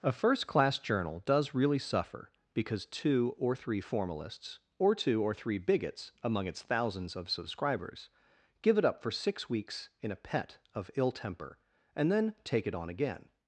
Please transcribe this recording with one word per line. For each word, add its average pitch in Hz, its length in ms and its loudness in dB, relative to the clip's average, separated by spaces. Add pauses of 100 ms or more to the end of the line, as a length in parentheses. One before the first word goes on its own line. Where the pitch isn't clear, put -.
A 147 80 4
first 262 360 2
class 139 320 4
journal 87 460 0
does 143 280 2
really 143 240 4
suffer - 540 -2 (240)
because 110 320 -2
two 127 500 0
or 127 180 0
three 110 280 -2
formalists 87 800 -6 (200)
or 196 160 4
two 117 260 2
or 104 140 0
three 104 240 -2
bigots 95 540 -2 (100)
among 104 240 0
its - 160 -8
thousands 98 540 -2
of 87 120 -8
subscribers - 800 -4 (520)
give 214 160 6
it 196 80 4
up - 180 2
for 117 80 0
six - 380 -4
weeks - 400 -4 (120)
in 104 120 -4
a - 20 -4
pet - 440 -4 (140)
of 101 220 -6
ill 127 160 2
temper - 480 -10 (380)
and 156 160 2
then 220 220 2 (100)
take 113 200 2
it 95 100 -2
on 85 140 -4
again. 101 400 -4 (180)